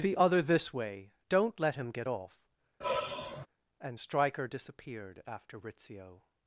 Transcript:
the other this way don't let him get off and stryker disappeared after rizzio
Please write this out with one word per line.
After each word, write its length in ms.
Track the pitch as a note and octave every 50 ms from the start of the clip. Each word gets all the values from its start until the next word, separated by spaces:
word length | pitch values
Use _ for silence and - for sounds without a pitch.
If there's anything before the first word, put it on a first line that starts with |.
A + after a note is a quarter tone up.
the 160 | - G3 F#3+
other 240 | F#3 F#3 F3+ F3+ F3+
this 320 | D3+ C#3+ E3+ D#3 - - -
way 380 | B2+ A2+ G#2 G2 G2 F#2+ G2+ _ _ _ _
don't 300 | F#3 F#3+ G#3+ A#3 - -
let 160 | D#3+ D#3 C3+
him 160 | C#3+ B2+ A#2+
get 180 | A#2 B2 A#2
off 400 | B2+ B2 G2 F#2 F#2 - _ _ _ _ _ _ _ _ _ - - - - - - - - - - - D3 C3+ _ _ _ _ _ _ _
and 180 | C#3 C#3 A#2+
stryker 520 | A2+ - - - C#3+ C#3+ C#3+ - - C3+
disappeared 760 | A#2+ - B2+ - - - - - D3 A#2+ A2 G2+ F#2+ F2+ F#2 -
after 320 | A#2+ A2+ G2+ _ - - A2
rizzio 640 | G2 A2 - - - - A2 G2 F#2 F#2 F2+ F2+ _ _ _ _ _